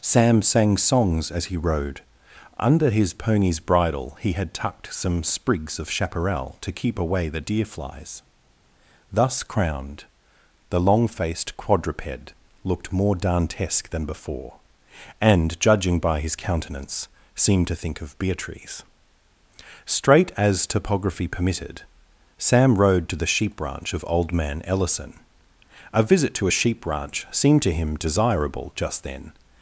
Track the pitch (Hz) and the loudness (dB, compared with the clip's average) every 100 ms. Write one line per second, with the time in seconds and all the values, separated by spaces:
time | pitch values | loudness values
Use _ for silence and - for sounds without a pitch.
0 | - 123 117 113 - 120 107 95 - 131 | 2 4 6 4 4 2 4 2 2 2
1 | 104 80 80 85 - 87 82 78 71 67 | 2 0 -2 -6 -4 -2 0 0 -2 -10
2 | _ _ _ - - - 113 156 147 107 | _ _ _ -20 -16 -4 2 4 4 2
3 | 95 - 110 107 95 80 - 87 85 71 | 0 -2 0 2 2 0 2 2 2 -2
4 | 64 - 107 87 87 - 98 - - - | -10 -6 -4 -4 -6 -6 -8 -8 -16 -6
5 | 92 87 80 - - 92 78 - 80 - | -2 -2 -2 -4 -2 -2 -4 -10 -8 -4
6 | 95 87 90 82 65 - - 87 123 107 | -4 -2 -2 -4 -6 -10 -12 -4 -4 -2
7 | 85 92 82 78 76 107 107 - 69 71 | -2 -2 -2 -6 -4 -4 -4 -8 -12 -12
8 | 69 - _ _ _ _ _ _ _ _ | -16 -18 _ _ _ _ _ _ _ _
9 | _ 98 123 - - - 85 71 69 71 | _ 0 0 -2 -4 -2 0 -2 -10 -14
10 | - _ _ _ _ _ _ 90 90 107 | -20 _ _ _ _ _ _ 0 4 4
11 | 117 - 82 82 - - - 95 82 - | 2 -2 -4 -4 -8 -10 0 0 0 -6
12 | 80 65 69 _ _ _ 92 90 - 90 | -10 -10 -14 _ _ _ -4 -4 -2 0
13 | 101 92 92 87 87 - 92 - - 82 | 2 2 0 2 0 -2 -4 -4 -4 -6
14 | 76 76 - 67 60 - _ _ _ - | -6 -8 -8 -8 -10 -18 _ _ _ -20
15 | - - 110 95 82 82 113 107 92 87 | -20 2 4 6 4 2 4 4 4 2
16 | 85 78 78 - - 85 - 69 69 - | 2 0 -4 -6 -2 -4 -4 -10 -8 -10
17 | - _ _ - - 95 85 85 82 73 | -12 _ _ -2 2 4 2 -2 -6 -8
18 | 78 - 95 87 - - - - - _ | -12 -4 -4 -4 -8 -14 -14 -16 -16 _
19 | _ _ _ _ _ - - - - - | _ _ _ _ _ -20 -20 -20 -6 -2
20 | - 147 - - 104 95 - 104 - 101 | 6 6 6 2 2 2 0 -2 0 -2
21 | 98 - 87 - 92 90 - - - _ | -2 -2 -6 0 0 -2 -8 -14 -20 _
22 | _ _ _ _ - 123 131 98 101 92 | _ _ _ _ 4 6 6 6 6 4
23 | 82 76 82 - 107 - 73 69 - 87 | 0 -4 -2 -2 -2 -4 -8 -8 -6 -8
24 | 82 85 80 85 76 76 - 95 90 - | -2 -2 0 -2 -2 -6 -4 -2 0 -4
25 | 69 - _ _ _ _ _ - - 110 | -8 -18 _ _ _ _ _ -20 -2 0
26 | 110 190 143 - 92 - 117 113 - 73 | 4 4 4 0 0 2 0 -2 -4 -6
27 | 71 - - - 143 147 95 80 78 78 | -6 -10 -8 2 6 6 4 0 -2 -2
28 | 80 76 117 92 73 67 67 - - - | -2 2 2 2 -2 -4 -10 -6 -6 -6
29 | - 67 - - _ _ | -10 -12 -16 -20 _ _